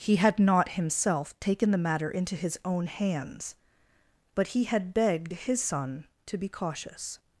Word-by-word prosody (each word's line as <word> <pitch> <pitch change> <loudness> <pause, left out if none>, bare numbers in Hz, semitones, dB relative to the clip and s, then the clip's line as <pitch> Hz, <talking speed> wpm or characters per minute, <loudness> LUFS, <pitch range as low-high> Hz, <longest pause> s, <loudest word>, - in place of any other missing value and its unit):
He 210 - +5
had 215 +2 +5
not 190 -3 +6
himself 155 -4 0
taken 200 +2 +2
the 200 - +4
matter 160 -3 0
into 185 +2 -3
his 175 -2 -3
own 180 -1 -1
hands, 175 -9 -4 0.8
but 195 -1 +1
he 245 +5 +1
had 215 -6 -1
begged 185 -6 +2
his 240 +8 -1
son 140 - -2 0.2
to - - -5
be 195 0 -5
cautious. 170 -6 -7
185 Hz, 160 wpm, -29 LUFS, 165-205 Hz, 0.8 s, not